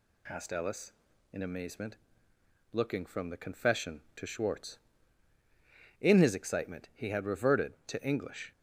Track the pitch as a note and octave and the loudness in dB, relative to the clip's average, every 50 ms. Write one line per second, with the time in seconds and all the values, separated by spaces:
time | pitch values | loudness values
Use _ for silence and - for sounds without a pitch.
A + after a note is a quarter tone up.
0 | _ _ _ _ _ - F#2 E2+ - - F2+ E2+ E2+ F#2+ A2 - - - _ _ | _ _ _ _ _ -10 -10 -10 -8 -6 -6 -4 -4 -4 -6 -8 -12 -16 _ _
1 | _ _ _ _ _ _ - G2+ F#2+ F2+ F2+ F#2 F2+ F2 - - G#2 A2+ - _ | _ _ _ _ _ _ -8 -6 -6 -4 -4 -6 -8 -8 -8 -10 -10 -10 -10 _
2 | _ _ _ _ _ _ _ _ _ _ _ _ _ _ - A2 A#2 - - F#2+ | _ _ _ _ _ _ _ _ _ _ _ _ _ _ -2 -2 0 0 -2 -4
3 | F2 - - G#2 F2+ E2+ F2 - - F#2+ - - - A#2+ A2+ - - E2+ D#2 D2+ | -4 -4 -6 -6 -4 -4 -8 -8 -10 -12 -10 0 2 2 2 2 -2 -8 -10 -12
4 | - - _ - - - - - A2 G2+ D#2+ - - - - - _ _ _ _ | -16 -18 _ -10 -10 -8 -4 -2 0 0 0 -2 -8 -16 -16 -16 _ _ _ _
5 | _ _ _ _ _ _ _ _ _ _ _ _ _ _ - - - - _ _ | _ _ _ _ _ _ _ _ _ _ _ _ _ _ -20 -20 -20 -20 _ _
6 | - E3 G#3 F#3+ E3 B2 G2 F2+ - - - F2 - - F2 D#2 - - _ - | 6 8 10 10 10 8 6 0 -4 -2 -2 -2 -2 -4 -10 -14 -14 -18 _ -8
7 | - G2+ G2+ G#2 G2 G2+ G2 F2 A2+ C3 C#3+ A2 D#2+ C#2 - _ _ - - - | -6 -2 -2 -2 -2 -2 -4 2 4 4 4 4 2 -2 -6 _ _ -10 -8 -6
8 | - C3+ C#3+ A#2+ - - - - - - _ _ | -2 -2 -2 -2 -2 -8 -12 -14 -14 -14 _ _